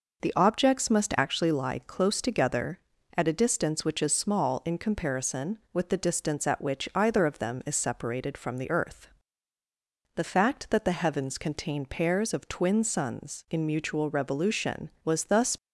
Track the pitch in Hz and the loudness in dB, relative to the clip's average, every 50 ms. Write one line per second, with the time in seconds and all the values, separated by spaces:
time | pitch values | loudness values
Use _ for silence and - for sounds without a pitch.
0 | _ _ _ _ - 160 - - 175 214 220 - - 262 269 262 - - 220 208 | _ _ _ _ -4 0 4 6 4 6 6 6 4 4 4 2 2 2 2 2
1 | 214 - - - 135 - - - 175 165 156 135 131 131 131 - - - - - | 2 2 0 0 0 0 0 0 2 2 2 2 0 -2 -4 -6 -8 -10 -2 0
2 | 185 196 220 - - 254 220 - 135 123 135 123 - 143 175 _ _ _ _ _ | 2 2 2 0 -4 -2 2 2 2 2 2 -2 -2 -4 -8 _ _ _ _ _
3 | _ _ - - 160 160 160 - 233 240 - - - 156 156 - - 160 151 - | _ _ -2 0 0 0 2 2 2 2 2 0 0 0 0 0 -2 -2 -2 0
4 | 151 147 - - - 202 208 196 156 127 131 - _ 165 170 165 - 220 208 - | 0 0 0 0 0 0 0 2 2 2 0 -2 _ -4 -4 -2 -2 -4 -2 -2
5 | 170 143 131 131 127 - - 131 135 175 226 - _ _ - 175 180 _ 196 175 | -2 -2 -2 -2 -4 -4 -4 -4 -4 -4 -6 -8 _ _ -4 -4 -2 _ -2 0
6 | - 170 170 - - 160 151 143 - 147 139 - - 143 135 - - - _ 190 | 0 -2 -2 0 -2 -2 -4 -2 -2 -2 -2 -2 -2 -4 -4 -4 -6 -4 _ 0
7 | 208 226 220 226 175 151 139 - 117 113 123 127 - 151 147 - - 139 120 - | 0 2 4 4 2 2 0 -2 -6 -6 -6 -6 -6 -4 -4 -2 -2 -2 -4 -4
8 | - 120 117 127 - 143 131 - - 131 120 127 131 - 160 170 - - - - | -4 -4 -4 -4 -4 -6 -8 -6 -8 -6 -4 -4 -4 0 0 0 -2 -2 -8 -20
9 | - - - _ _ _ _ _ _ _ _ _ _ _ _ _ _ _ _ _ | -20 -20 -20 _ _ _ _ _ _ _ _ _ _ _ _ _ _ _ _ _
10 | _ _ _ - 170 - - 185 202 247 277 - - - - 214 - - 175 156 | _ _ _ -6 -6 0 2 2 2 2 0 -4 -2 0 0 2 2 0 0 2
11 | 180 160 143 147 135 135 - - - 151 147 - - 165 143 147 139 - - - | 0 0 0 0 -2 -2 -6 -4 -4 -4 -4 -4 -6 -4 -4 -4 -6 -6 -2 0
12 | 165 170 180 196 220 226 - 156 - _ - - 180 180 202 220 220 - - 185 | 2 2 2 2 0 0 -2 -4 -6 _ -2 0 2 4 4 4 2 2 0 -2
13 | 147 120 110 - - 143 - - - _ - 165 156 156 151 156 151 - - 151 | -2 -2 -4 -8 -10 -12 -14 -16 -10 _ -2 -2 0 0 0 -2 -2 -2 -2 -2
14 | 151 147 143 143 139 139 143 143 170 214 220 - - 135 - - - 156 _ _ | -2 0 0 -2 -2 -2 -2 0 0 0 0 0 -2 -4 -4 -6 -10 -14 _ _
15 | _ 160 160 160 - - 202 220 254 - - - _ _ | _ -2 0 0 2 2 2 2 4 2 -2 -6 _ _